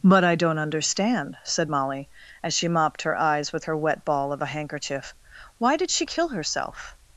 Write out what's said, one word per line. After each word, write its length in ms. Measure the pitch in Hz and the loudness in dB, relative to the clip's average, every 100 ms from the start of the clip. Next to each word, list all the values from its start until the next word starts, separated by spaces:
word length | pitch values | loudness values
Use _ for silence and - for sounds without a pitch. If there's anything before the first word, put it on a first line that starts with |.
"But 200 | 190 190 | 8 8
I 100 | 175 | 6
don't 240 | 170 170 156 | 4 2 0
understand," 800 | 151 156 151 - 208 233 143 - | -2 -2 -2 0 0 0 -4 -10
said 260 | - - 156 | -6 -2 0
Molly, 400 | 139 135 135 135 - - - | 0 0 -4 -10 -18 -20 -10
as 120 | 170 | -4
she 160 | - 170 | -2 0
mopped 320 | 170 156 - | 2 2 0
her 160 | 165 113 | -2 0
eyes 340 | 156 147 147 | 2 0 -2
with 140 | 160 - | -6 -4
her 100 | 156 | -2
wet 300 | 156 - - | 0 0 0
ball 260 | 143 139 | 0 0
of 100 | 143 | -4
a 40 | 143 | -4
handkerchief; 680 | 147 151 147 - 139 - - - - - _ | -6 -8 -8 -6 -6 -8 -20 -20 -20 -20 _
"why 180 | 233 311 | 0 2
did 140 | 359 | 0
she 160 | - | -2
kill 240 | 320 - 339 | -2 -2 -2
herself?" 680 | 214 147 - - - - - - | -2 -4 -4 -6 -10 -16 -20 -20